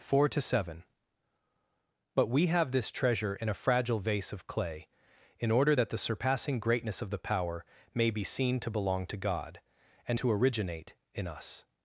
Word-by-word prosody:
Four 140 +2 +4
to 145 - 0
seven 85 - 0 1.3
But - - +4
we 140 +10 +3
have 165 -5 +2
this 130 -4 +1
treasure 110 -5 0
in 110 - -5
a 105 - +1
fragile 125 0 +1
vase 100 -3 -1
of - - -11
clay, 80 -2 -5 0.5
in 115 -2 0
order 140 +6 +5
that 125 -5 +3
the - - -3
surpassing 130 +3 +1
greatness 115 -2 0
of 100 - -6
the 100 - -3
power 85 -1 -3 0.3
may 115 -1 +3
be 110 -2 -2
seen 125 +4 +1
to 115 - -3
belong 95 -3 -1
to 105 - -6
God, 95 -3 -4 0.5
and 120 -1 +1
to 120 -1 +2
originate 105 -9 0 0.2
in - - -5
us. - - -5
115 Hz, 175 wpm, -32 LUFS, 100-125 Hz, 1.3 s, order